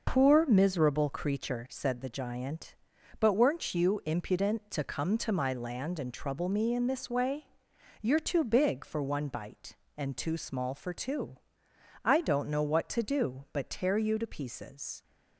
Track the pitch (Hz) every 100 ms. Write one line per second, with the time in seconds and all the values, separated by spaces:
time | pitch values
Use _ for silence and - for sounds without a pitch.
0 | - 262 269 302 320 190 196 180 156 143
1 | 147 - 147 139 - 120 120 - 139 123
2 | 127 135 123 123 131 160 - - _ _
3 | - - 220 202 247 311 - 175 175 208
4 | - 170 - 180 196 226 _ - 139 -
5 | 156 220 - 190 135 127 120 123 151 175
6 | 127 - 143 139 180 208 226 240 240 262
7 | - 247 262 294 _ _ _ _ - -
8 | 214 311 - 349 254 226 285 135 - 151
9 | 139 143 147 120 107 - - - _ -
10 | 139 131 160 160 - 131 127 139 185 170
11 | - 285 135 135 _ _ _ _ - -
12 | 208 302 254 143 147 151 151 156 - -
13 | 214 285 160 131 - 147 131 - 185 208
14 | 214 214 220 - 127 - 110 139 - -
15 | _ _ _